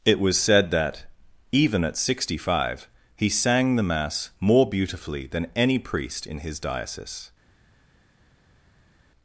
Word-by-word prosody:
It 110 -3 +5
was 95 -2 +2
said 100 0 +5
that, 80 -3 -1 0.5
even 130 - +3
at 80 - -4
sixty - - -1
five, - - -2 0.3
he 105 - 0
sang 125 +4 +3
the 110 - +1
Mass 80 -5 -2
more 120 +7 +5
beautifully 90 -8 -5
than 85 +5 -5
any 125 +2 +3
priest - - -6
in 75 -1 -10
his 75 -1 -9
diocese. - - -8
95 Hz, 130 wpm, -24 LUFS, 80-120 Hz, 0.5 s, It